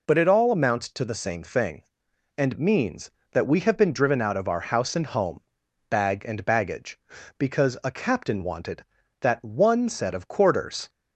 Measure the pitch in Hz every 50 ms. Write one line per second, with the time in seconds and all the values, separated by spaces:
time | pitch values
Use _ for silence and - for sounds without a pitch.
0 | _ - 151 160 170 180 196 220 233 247 233 170 139 123 120 123 - - _ -
1 | 131 107 113 - - 98 87 87 82 - - 127 113 87 76 - _ _ _ _
2 | _ _ _ _ _ _ _ - 143 135 117 - 147 196 220 180 117 87 - -
3 | - - _ _ _ _ _ 131 - 123 151 185 170 226 214 - 214 180 139 -
4 | 139 139 143 123 110 104 101 95 95 98 87 85 - - 120 117 123 - - 170
5 | 160 131 - 117 98 87 71 - _ _ _ _ _ _ _ _ _ _ 113 107
6 | 101 98 98 101 - 117 107 101 98 - 113 117 104 87 80 58 - - - _
7 | _ _ - - - - _ _ 131 135 - - 139 131 120 - - 131 - -
8 | - - 254 247 - - 113 98 85 87 82 85 90 104 87 - - _ _ _
9 | _ _ _ _ - 123 117 - - 110 107 131 196 226 233 240 247 220 - -
10 | 107 95 90 92 90 _ - - 202 185 135 101 - - - - - - _ _
11 | _ _ _